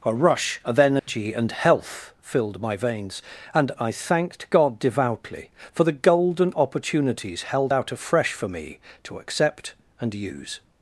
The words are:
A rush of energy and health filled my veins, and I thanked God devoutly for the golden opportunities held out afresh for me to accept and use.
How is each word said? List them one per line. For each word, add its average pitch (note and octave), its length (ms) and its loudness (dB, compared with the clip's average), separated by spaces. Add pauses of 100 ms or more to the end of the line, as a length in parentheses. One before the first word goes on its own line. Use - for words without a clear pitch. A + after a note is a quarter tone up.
A A2+ 120 0
rush D3 500 2
of B2 140 4
energy C3+ 520 2
and A2+ 200 0
health - 680 0
filled G#2 380 -2
my G#2+ 160 -2
veins, G#2 460 -4 (320)
and D3 260 2
I A2+ 120 0
thanked - 580 -2
God C#3+ 320 2
devoutly A#2 720 -2 (220)
for E3+ 100 2
the D#3+ 80 4
golden F3 640 2
opportunities C3+ 880 -2
held C3+ 320 -2
out C3 200 -2
afresh - 420 0
for A2 140 -8
me D#2+ 320 -10 (240)
to - 140 -14
accept - 560 -4 (260)
and A2+ 140 -4
use. D#2+ 460 -10 (220)